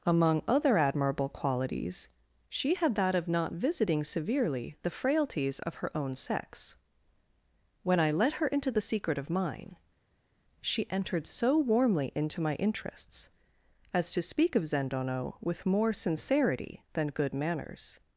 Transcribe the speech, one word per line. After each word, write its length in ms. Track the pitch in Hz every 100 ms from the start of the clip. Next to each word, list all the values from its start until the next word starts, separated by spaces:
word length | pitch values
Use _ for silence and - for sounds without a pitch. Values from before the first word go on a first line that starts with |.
Among 380 | - 170 165 156 -
other 320 | 269 294 196
admirable 500 | 143 143 139 135 139
qualities, 800 | - 143 127 127 - 180 180 - _ _ _ _
she 240 | - 269
had 240 | 370 311
that 220 | 208 185 185
of 100 | 170
not 260 | 170 165
visiting 520 | 170 254 359 190 151
severely 720 | 147 175 156 277 202 135 127 -
the 80 | 180
frailties 680 | - 262 311 285 - 135 135
of 140 | -
her 220 | - - 156
own 180 | 139
sex. 640 | 131 - 214 - - - - _ _ _ _ _ _ _ _ _ _
When 160 | 180 180
I 140 | 156
let 220 | 151 247
her 120 | - 320
into 240 | 285 269
the 120 | 220
secret 380 | - 214 190 151
of 120 | 151
mine, 480 | 175 175 - - - _ _ _ _ _ _ _ _
she 280 | - - -
entered 360 | 190 190 170 -
so 320 | - 240 311
warmly 540 | 262 220 254 175 135 -
into 240 | 151 -
my 160 | 156 -
interests, 720 | 208 - - - - - - _ _ _ _ _ _
as 180 | 180 170
to 100 | -
speak 340 | - - 339 214
of 100 | 160
Zendono 680 | 143 135 135 131 127 139 -
with 240 | 170 170 185
more 260 | 196 220
sincerity 920 | 208 185 156 - 285 240 131 - - _
than 140 | - 151
good 260 | - 139
manners. 680 | 135 156 160 - - - - _